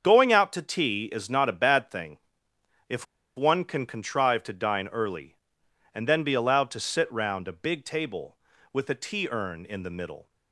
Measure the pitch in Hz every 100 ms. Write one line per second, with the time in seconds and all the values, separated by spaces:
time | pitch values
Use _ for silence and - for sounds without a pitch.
0 | 180 226 262 214 190 180 156 - 143 101
1 | 113 113 107 135 135 87 123 139 - 92
2 | 80 76 _ _ _ _ _ _ _ 123
3 | - _ _ - 147 175 175 143 123 113
4 | - 143 131 117 - 95 107 101 98 113
5 | 107 85 69 _ _ _ _ _ _ 113
6 | 117 156 147 131 120 139 131 113 - -
7 | 165 117 107 95 90 85 156 165 - 156
8 | 151 92 71 _ _ _ _ 135 135 131
9 | - 208 180 117 95 82 95 101 90 87
10 | 85 76 - _ _